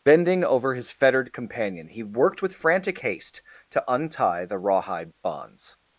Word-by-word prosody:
Bending 175 +5 +6
over 130 -4 +2
his 125 -2 -4
fettered 130 -1 +3
companion, 95 -8 -6
he 115 +6 -11
worked 115 - +1
with 190 0 -2
frantic 185 +3 +2
haste - - -5 0.3
to - - -1
untie 125 - 0
the 95 - -5
rawhide 95 0 -1
bonds. - - -7
130 Hz, 150 wpm, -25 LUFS, 105-170 Hz, 0.3 s, Bending